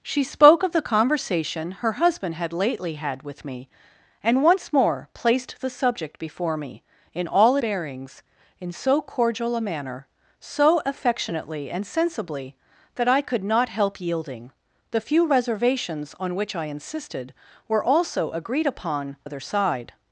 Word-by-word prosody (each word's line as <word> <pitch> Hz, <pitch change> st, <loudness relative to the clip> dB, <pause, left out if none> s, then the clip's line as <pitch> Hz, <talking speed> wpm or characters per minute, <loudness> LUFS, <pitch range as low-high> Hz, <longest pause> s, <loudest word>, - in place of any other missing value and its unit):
She 285 Hz, -, 0 dB
spoke 295 Hz, +5 st, +8 dB
of 375 Hz, -3 st, 0 dB
the 330 Hz, -, +2 dB
conversation 185 Hz, -, 0 dB
her 225 Hz, +3 st, -2 dB
husband 315 Hz, -, +1 dB
had 170 Hz, 0 st, -4 dB
lately 180 Hz, -3 st, -1 dB
had 145 Hz, -3 st, -5 dB
with 145 Hz, -1 st, -12 dB
me, 130 Hz, -2 st, -9 dB, 0.6 s
and 245 Hz, +4 st, +4 dB
once 350 Hz, +3 st, +4 dB
more 270 Hz, -4 st, +2 dB
placed 245 Hz, +2 st, 0 dB
the 260 Hz, -, -3 dB
subject 245 Hz, -, -2 dB
before 160 Hz, 0 st, -4 dB
me, 145 Hz, -4 st, -10 dB, 0.3 s
in 175 Hz, 0 st, -3 dB
all 230 Hz, +10 st, +6 dB
bearings, 155 Hz, -, -4 dB, 0.4 s
in 180 Hz, -1 st, -6 dB
so 265 Hz, -, +1 dB
cordial 235 Hz, -3 st, -1 dB
a -, -, -2 dB
manner, 140 Hz, -, -6 dB, 0.3 s
so 305 Hz, +3 st, +3 dB
affectionately 165 Hz, -, -3 dB
and 185 Hz, +4 st, -4 dB
sensibly, 180 Hz, -, -3 dB, 0.4 s
that 245 Hz, 0 st, 0 dB
I 265 Hz, +3 st, +5 dB
could 240 Hz, -7 st, -3 dB
not 225 Hz, +5 st, +2 dB
help 200 Hz, -1 st, -1 dB
yielding: 155 Hz, -9 st, -6 dB, 0.4 s
the 225 Hz, -1 st, 0 dB
few 325 Hz, +9 st, +3 dB
reservations 240 Hz, -, 0 dB
on 185 Hz, -1 st, -4 dB
which 205 Hz, 0 st, -3 dB
I 160 Hz, -2 st, -4 dB
insisted 150 Hz, -, -8 dB, 0.3 s
were 220 Hz, -1 st, +1 dB
also 320 Hz, +7 st, +1 dB
agreed 245 Hz, -, -2 dB
upon 145 Hz, -, -4 dB
other 145 Hz, -1 st, -10 dB
side. 185 Hz, -, -2 dB
205 Hz, 150 wpm, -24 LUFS, 155-255 Hz, 0.6 s, spoke